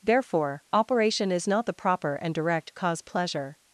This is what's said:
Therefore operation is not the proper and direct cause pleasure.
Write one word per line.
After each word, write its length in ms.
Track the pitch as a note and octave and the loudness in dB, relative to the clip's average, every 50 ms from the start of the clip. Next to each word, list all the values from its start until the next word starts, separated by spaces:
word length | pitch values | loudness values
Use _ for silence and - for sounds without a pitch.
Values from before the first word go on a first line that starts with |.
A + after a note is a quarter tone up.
| - | 2
Therefore 600 | G#3 A3+ C4 B3+ - - E3 D3+ C#3+ C#3 D3 _ _ - | 4 2 2 2 2 0 0 0 0 -4 -8 _ _ 0
operation 580 | G#3 A3 - B3+ A#3 G#3+ A3 - - G#3+ F#3+ | 0 2 2 2 2 4 2 2 0 0 0
is 160 | F3+ F3 - | 0 0 0
not 200 | G#3 G3 A3 A#3+ | 0 0 0 0
the 80 | - F3 | -2 -6
proper 420 | - - F#3+ F#3 - - D3+ C#3+ | -2 0 0 0 0 0 -4 -4
and 180 | - - E3+ D#3 | -2 -4 -4 -2
direct 400 | D#3+ D#3 E3+ E3+ D#3+ - - _ | 0 0 0 0 -2 -4 -8 _
cause 280 | - F#3+ F3 E3+ D#3+ | -4 -2 -2 -2 -4
pleasure. 580 | _ - - F#3 F3 F3 - D3+ C#3 C3+ D3 _ _ _ | _ -6 -4 -4 -2 -2 -4 -6 -6 -8 -12 _ _ _